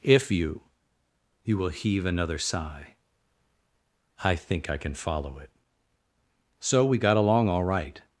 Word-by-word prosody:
If 135 -2 +5
you 85 -5 -1 0.8
you 110 -2 0
will 95 -1 -2
heave 100 -2 -2
another 85 -3 -1
sigh, 75 0 -5 1.3
I - - +3
think - - -5
I - - -2
can 70 - -7
follow 75 -3 -6
it." - - -19 1.1
So 130 -1 +4
we 130 -2 +3
got 105 -1 +4
along 110 +1 +4
all 90 0 0
right. 90 -6 -3
90 Hz, 140 wpm, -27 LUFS, 80-110 Hz, 1.3 s, If